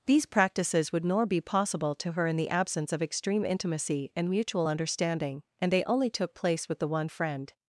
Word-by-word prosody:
These 295 +3 +6
practices 185 -6 +3
would 170 0 -1
nor 205 +6 +3
be 180 -5 +1
possible 185 -5 0
to 170 +3 -5
her 170 0 +1
in 165 -1 0
the 160 0 -1
absence 175 -3 0
of 165 0 -1
extreme 200 +6 0
intimacy 155 -6 -2
and 170 +1 -1
mutual 190 -4 0
understanding, 160 -2 -1 0.2
and 180 0 +1
they 185 -1 +4
only 245 +3 +2
took 180 -6 -3
place 165 -2 -1
with 160 - -4
the 160 - 0
one 160 0 -2
friend. 150 -5 -4
170 Hz, 200 wpm, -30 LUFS, 160-190 Hz, 0.2 s, These